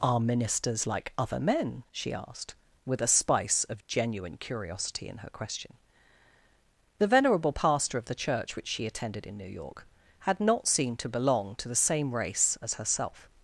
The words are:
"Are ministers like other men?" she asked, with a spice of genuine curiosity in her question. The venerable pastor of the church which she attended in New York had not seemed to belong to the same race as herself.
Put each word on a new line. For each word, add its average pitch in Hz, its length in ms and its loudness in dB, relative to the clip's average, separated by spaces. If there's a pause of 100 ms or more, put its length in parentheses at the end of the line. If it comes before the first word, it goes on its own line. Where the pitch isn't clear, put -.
"Are 123 160 4
ministers 117 680 0
like 104 280 -4
other 127 240 -2
men?" 147 520 0
she - 200 -6
asked, - 440 -10 (320)
with 127 160 0
a - 140 4
spice - 480 2
of 110 200 -8
genuine 107 500 -2
curiosity - 720 -6
in - 120 -12
her - 100 -12
question. - 460 -10 (1200)
The 208 80 6
venerable 220 480 6
pastor 147 460 2
of 113 60 -6
the 127 120 -6
church - 400 -2
which - 120 -8
she - 180 -4
attended 107 400 -6
in 104 100 -12
New 95 140 -12
York 85 360 -12 (340)
had 190 200 0
not 220 280 4
seemed 123 320 0
to 123 100 -6
belong 120 460 2
to - 120 -10
the 120 80 -4
same 147 380 2
race 104 480 0
as - 140 -6
herself. - 540 -4 (140)